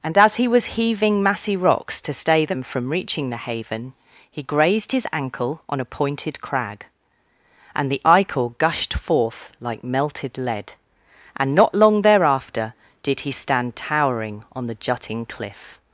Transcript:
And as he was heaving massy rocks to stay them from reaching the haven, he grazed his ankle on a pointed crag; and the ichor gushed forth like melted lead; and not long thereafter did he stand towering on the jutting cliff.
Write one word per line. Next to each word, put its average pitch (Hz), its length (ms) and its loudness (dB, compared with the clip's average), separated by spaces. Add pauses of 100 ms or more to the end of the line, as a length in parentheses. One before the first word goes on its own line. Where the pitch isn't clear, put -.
And 160 140 2
as 214 200 6
he 247 100 2
was 233 300 2
heaving 214 440 0
massy 196 340 0
rocks 180 460 0
to 147 120 -6
stay 160 320 2
them 131 180 -6
from 127 260 -6
reaching 151 400 -4
the 120 80 -6
haven, 117 560 -8 (360)
he 151 140 -10
grazed 160 500 2
his 262 200 -2
ankle 135 560 -6
on 139 120 -4
a 123 60 -4
pointed 143 540 -4
crag; 110 460 -6 (920)
and 139 160 0
the 139 140 -2
ichor 160 520 4
gushed - 360 -2
forth - 680 0
like 120 240 -8
melted 135 540 -4
lead; 117 360 -6 (640)
and 135 200 0
not 190 200 6
long 214 260 6
thereafter 143 720 2 (280)
did 139 200 -2
he 139 100 -4
stand 123 440 -2
towering 117 680 -2 (100)
on 123 140 -6
the 117 80 -6
jutting 117 500 -6
cliff. - 540 -12 (140)